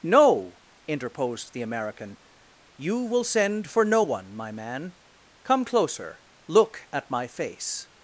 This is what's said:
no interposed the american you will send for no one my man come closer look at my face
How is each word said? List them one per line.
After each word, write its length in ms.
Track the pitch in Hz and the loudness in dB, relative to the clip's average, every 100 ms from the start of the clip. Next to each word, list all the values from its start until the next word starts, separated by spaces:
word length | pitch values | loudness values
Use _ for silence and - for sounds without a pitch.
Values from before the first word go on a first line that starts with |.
no 600 | 170 247 190 131 90 - _ _ - | 6 6 8 6 -2 -16 _ _ -8
interposed 640 | 147 123 - 123 117 - | -6 -6 -4 -4 -4 -10
the 80 | 123 | -8
american 560 | 113 117 107 - 104 101 _ _ _ _ _ | -6 -4 -6 -8 -16 -16 _ _ _ _ _
you 280 | - 151 233 | -8 -4 -4
will 200 | 240 240 | 0 0
send 460 | 233 220 202 214 208 | 2 2 2 -2 0
for 160 | 226 | 2
no 160 | 214 220 | 4 4
one 340 | 190 104 95 | 2 -2 -6
my 160 | 107 110 | -12 -10
man 440 | 107 110 127 180 - _ _ _ _ | -10 -8 -8 -10 -16 _ _ _ _
come 220 | - 262 240 | 0 0 2
closer 560 | 233 165 - 85 - _ _ - | 2 0 -2 -12 -16 _ _ 2
look 400 | 185 214 - - | 4 4 -2 -8
at 200 | 143 - | -8 -4
my 180 | 123 123 | -6 -4
face 640 | - 127 - - - - _ | -6 -8 -6 -8 -8 -12 _